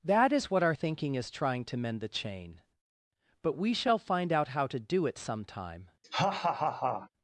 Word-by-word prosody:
That 230 +8 +6
is 285 -3 +2
what 190 -2 +4
our 165 -1 +5
thinking 155 -2 -2
is 120 -6 -4
trying 130 -4 -2
to 125 - -7
mend 115 -2 -3
the 110 - -6
chain. 95 -6 -7 0.8
But - - 0
we 210 +7 +1
shall 230 0 +4
find 180 -3 -1
out 150 -3 +3
how 140 0 0
to 135 - -4
do 165 +9 +1
it - - -5
sometime. 95 -6 -9
135 Hz, 175 wpm, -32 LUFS, 110-180 Hz, 0.8 s, That